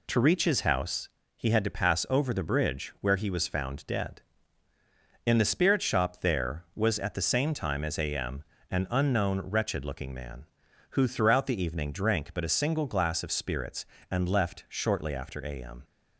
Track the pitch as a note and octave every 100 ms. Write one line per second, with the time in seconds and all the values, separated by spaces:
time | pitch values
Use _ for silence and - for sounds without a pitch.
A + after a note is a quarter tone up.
0 | - B2 C3 F3+ F3+ C3 E2+ C2 - -
1 | - _ _ _ A2+ A2 G2 - F2+ E2+
2 | - C3 C3 F#2+ D#2+ C3 G2+ C2 - -
3 | G2+ F#2+ G#2 F2+ - D2 C2+ C#2 - G#2+
4 | - - _ _ _ _ _ _ _ _
5 | _ _ - A#2 G#2 - F#3 G#3 - G2
6 | F2+ - F2+ C#2+ B1 E2 - - A2 A2
7 | G2+ - - B2 D3 D3+ D2+ C#2+ D2+ D2+
8 | D2+ C#2+ B1 C2+ - _ _ F#2 F#2+ B2
9 | C#3+ A#2+ G2+ G2 F#2 G#2+ G#2+ D2+ C#2+ C#2
10 | C2+ B1+ A#1+ A#1 D#2 _ _ _ _ C#3
11 | C3 - A2 B2+ C3+ G#2 E2+ D#2 D2 D2+
12 | G#2 F#2 C#2+ - E2 - D3+ D#3+ D3 G2
13 | E2+ E2 E2+ - - D2+ B1 - - -
14 | - F#2 F2+ G2 F2 - - - A2+ G2+
15 | D#2 C2+ C2 D2+ C#2 C#2 A#1+ B1 - _
16 | _